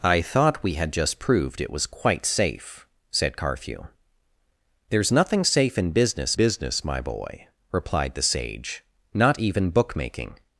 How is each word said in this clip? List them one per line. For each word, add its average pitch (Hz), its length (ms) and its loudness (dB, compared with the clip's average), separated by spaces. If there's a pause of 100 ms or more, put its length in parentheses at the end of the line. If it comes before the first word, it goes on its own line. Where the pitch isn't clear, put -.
"I 87 180 4
thought 143 420 2
we 92 100 0
had 78 180 -2
just - 280 -2
proved 78 420 0
it - 80 -4
was - 160 -4
quite - 400 -2
safe," - 640 -2 (240)
said - 260 -2
Carthew. - 500 -6 (1000)
"There's 107 220 2
nothing 185 320 2
safe 135 340 2
in 87 140 0
business 82 480 0
business, 101 500 0
my 67 180 -2
boy," 50 460 -8 (240)
replied 76 420 0
the 67 80 -4
sage; 58 600 -4 (300)
"not 120 260 4
even 98 320 2
bookmaking." 69 680 -2 (220)